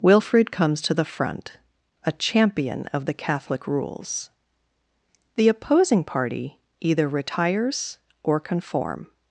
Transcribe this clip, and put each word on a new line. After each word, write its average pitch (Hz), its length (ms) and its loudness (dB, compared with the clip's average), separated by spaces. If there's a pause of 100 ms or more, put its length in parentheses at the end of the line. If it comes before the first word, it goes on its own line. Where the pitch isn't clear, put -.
Wilfrid 214 460 6
comes 151 320 0
to - 140 -2
the 160 100 0
front - 520 -8 (460)
a 160 80 0
champion 202 800 0
of 139 140 -4
the 147 80 -4
Catholic - 540 -4
rules. - 640 -6 (1040)
The 220 120 6
opposing 226 560 4
party 123 540 -4 (220)
either 160 280 2
retires 175 920 -4 (240)
or 151 160 2
conform. 151 720 -6 (200)